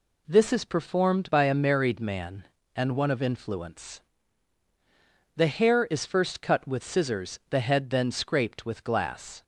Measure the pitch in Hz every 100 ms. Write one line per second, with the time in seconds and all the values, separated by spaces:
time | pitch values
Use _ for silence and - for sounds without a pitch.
0 | _ _ - 190 220 233 - 170 - 180
1 | 185 190 185 147 139 139 143 139 131 101
2 | 110 98 87 98 90 _ _ - 131 127
3 | 143 123 131 120 - 95 85 - - -
4 | _ _ _ _ _ _ _ _ _ _
5 | _ _ _ - 160 - 226 240 233 151
6 | - 190 180 - - 156 - 127 - 185
7 | 143 101 90 - _ 135 117 143 131 127
8 | 123 - - 151 113 - 117 110 - 113
9 | 80 62 - -